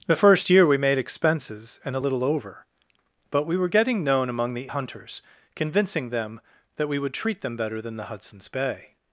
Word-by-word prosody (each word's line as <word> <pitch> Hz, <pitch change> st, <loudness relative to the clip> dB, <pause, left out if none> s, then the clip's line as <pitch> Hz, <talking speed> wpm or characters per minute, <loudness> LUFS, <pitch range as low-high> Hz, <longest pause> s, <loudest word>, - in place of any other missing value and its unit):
"The 165 Hz, -, +5 dB
first 200 Hz, -1 st, +7 dB
year 185 Hz, 0 st, +9 dB
we 145 Hz, -3 st, +4 dB
made 140 Hz, 0 st, +2 dB
expenses, 125 Hz, -5 st, -1 dB
and 135 Hz, -, -5 dB
a -, -, -1 dB
little 130 Hz, -2 st, -1 dB
over. 130 Hz, -, -3 dB, 0.7 s
But 145 Hz, +1 st, +1 dB
we 165 Hz, +3 st, -1 dB
were 180 Hz, -1 st, +1 dB
getting 215 Hz, +1 st, +2 dB
known 135 Hz, -2 st, +2 dB
among 120 Hz, 0 st, -2 dB
the 125 Hz, +2 st, -8 dB
Hunters, 140 Hz, -3 st, -7 dB, 0.3 s
convincing 160 Hz, -, 0 dB
them 115 Hz, -2 st, -5 dB, 0.3 s
that 150 Hz, -1 st, -2 dB
we 140 Hz, -1 st, -1 dB
would 140 Hz, -1 st, -4 dB
treat 220 Hz, +1 st, -2 dB
them 120 Hz, -, -6 dB
better 110 Hz, -1 st, -4 dB
than 115 Hz, -1 st, -9 dB
the 105 Hz, -, -8 dB
Hudson's 100 Hz, -2 st, -9 dB
Bay. 135 Hz, -1 st, -5 dB
135 Hz, 195 wpm, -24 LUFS, 120-160 Hz, 0.7 s, year